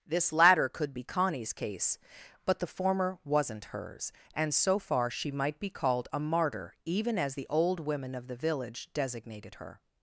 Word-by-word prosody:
This 170 Hz, +1 st, +1 dB
latter 175 Hz, +3 st, +9 dB
could 150 Hz, -4 st, -4 dB
be 125 Hz, -1 st, -7 dB
Connie's 170 Hz, -, -1 dB
case, 100 Hz, -4 st, -1 dB, 0.5 s
but 185 Hz, -, +2 dB
the 180 Hz, -, -2 dB
former 185 Hz, +1 st, 0 dB
wasn't 145 Hz, -8 st, 0 dB
hers, -, -, -7 dB, 0.2 s
and 155 Hz, -1 st, 0 dB
so 190 Hz, +5 st, +5 dB
far 125 Hz, -10 st, 0 dB
she 145 Hz, +4 st, -4 dB
might 140 Hz, +2 st, -2 dB
be 200 Hz, -, -4 dB
called 125 Hz, -8 st, -1 dB
a 145 Hz, -, -2 dB
martyr, 160 Hz, +1 st, -1 dB
even 215 Hz, +7 st, 0 dB
as 140 Hz, -1 st, -1 dB
the 135 Hz, 0 st, -7 dB
old 170 Hz, +4 st, +2 dB
women 145 Hz, -4 st, -4 dB
of 125 Hz, 0 st, -8 dB
the 125 Hz, -2 st, -7 dB
village 130 Hz, -5 st, -4 dB
designated 115 Hz, -6 st, -5 dB
her. -, -, -14 dB
150 Hz, 180 wpm, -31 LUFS, 130-175 Hz, 0.5 s, latter